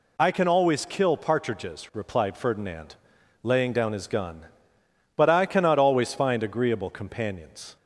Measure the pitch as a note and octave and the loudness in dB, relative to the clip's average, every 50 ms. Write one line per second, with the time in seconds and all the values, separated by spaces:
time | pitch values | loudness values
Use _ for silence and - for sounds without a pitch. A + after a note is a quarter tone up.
0 | _ _ _ - D3+ F#3 F3+ - F#3 F3 E3+ F#3 F3+ E3+ D#3 C3+ - - - - | _ _ _ 0 0 0 2 2 2 4 4 4 4 2 2 0 -2 -8 -2 0
1 | G3 F3+ D3+ - - - D#3 D3+ - - A2+ - - F#2 E2 - - - - G#2+ | 2 2 2 0 0 0 0 0 0 -4 -6 -6 -8 -12 -12 -12 -16 -12 -12 -12
2 | G2 - - B2 G#2+ G2 F2+ - - B2 A2 G2+ G#2 F#2 E2+ D#2+ D#2 D2 - _ | -12 -2 0 0 0 0 -4 -4 -4 -2 -2 -2 -6 -8 -10 -10 -14 -18 -20 _
3 | _ _ _ _ _ _ _ _ - A2+ B2+ C3 B2+ B2+ A2+ A#2+ A#2 G#2+ G#2+ G2 | _ _ _ _ _ _ _ _ -2 0 2 2 2 0 0 0 0 0 -2 -6
4 | F2+ - - G#2+ F#2 F2 E2 D#2+ D#2+ - _ _ _ _ _ _ _ _ _ _ | -6 -4 -4 -4 -4 -4 -10 -14 -18 -20 _ _ _ _ _ _ _ _ _ _
5 | _ _ _ - D3+ D3+ E3 F3 F#3+ F#3+ - G3 F3+ E3 D3+ C#3 C#3 C#3 C3+ B2+ | _ _ _ 4 4 6 6 4 2 2 2 2 4 4 4 6 4 4 4 2
6 | A#2+ - - - C#3 C3 B2 A2+ A2 G#2 G#2 A#2 B2 A#2+ A2+ G2+ G2 F#2 - - | 0 0 -2 -2 0 0 0 0 -2 -4 -2 -2 0 0 0 -2 -4 -8 -8 -10
7 | G#2 F#2 - - A2+ G#2 F#2+ F2 D#2 C#2 - - - - - _ _ | -12 -10 -6 -6 -6 -6 -6 -8 -14 -18 -18 -18 -18 -18 -20 _ _